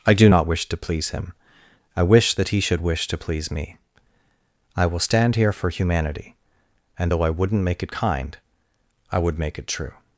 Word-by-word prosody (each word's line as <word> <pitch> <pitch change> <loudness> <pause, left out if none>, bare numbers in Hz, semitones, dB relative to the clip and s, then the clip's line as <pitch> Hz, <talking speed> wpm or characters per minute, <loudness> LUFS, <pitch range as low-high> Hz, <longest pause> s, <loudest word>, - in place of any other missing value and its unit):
I 110 - +7
do 110 +1 +8
not 90 -5 +6
wish 85 0 -2
to - - -4
please 80 -2 -3
him; - - -8 0.6
I 90 - +2
wish 115 +6 +6
that 95 - -1
he 100 - 0
should 90 -3 0
wish 85 -1 -2
to - - -3
please 80 -2 -6
me. 75 -1 -8 1.0
I 90 - +3
will 85 0 -4
stand 115 +4 +4
here 110 -3 +3
for 90 - -4
humanity, 85 -4 -3 0.6
and 90 0 -2
though 85 -1 0
I 80 - +2
wouldn't 95 +5 -1
make 90 -1 -3
it - - -7
kind, - - -3 0.8
I 90 - +1
would 85 -2 -2
make 75 -2 -5
it - - -12
true. - - -5
85 Hz, 200 wpm, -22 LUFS, 80-100 Hz, 1.0 s, do